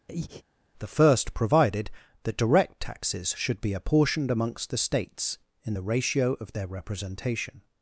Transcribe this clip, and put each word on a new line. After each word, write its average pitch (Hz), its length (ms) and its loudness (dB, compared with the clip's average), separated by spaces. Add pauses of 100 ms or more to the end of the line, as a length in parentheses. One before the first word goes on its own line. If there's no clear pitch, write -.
(760)
The 101 100 -10
first 151 440 6
provided, 110 580 2 (340)
that 113 120 -2
direct 131 460 2
taxes - 560 -6
should - 240 -4
be 104 100 -2
apportioned 143 580 2
amongst 117 400 -2
the 120 80 -4
States - 600 -4 (260)
in 107 120 -4
the 95 80 -4
ratio 127 520 0
of - 200 -10
their 101 140 -4
representation. 95 960 -6 (200)